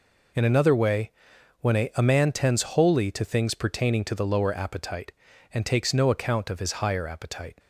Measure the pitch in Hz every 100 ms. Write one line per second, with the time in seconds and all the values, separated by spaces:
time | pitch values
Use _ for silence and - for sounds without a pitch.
0 | _ _ _ - 117 127 151 127 110 104
1 | 113 _ _ - _ _ 123 110 120 -
2 | 123 139 147 - 135 117 - - 170 151
3 | 101 - 110 117 113 - 110 - 123 113
4 | 101 101 101 101 98 92 95 90 - 87
5 | - _ _ - _ 120 107 123 - 131
6 | 135 120 - 113 104 92 92 - 107 95
7 | 80 82 - - 87 -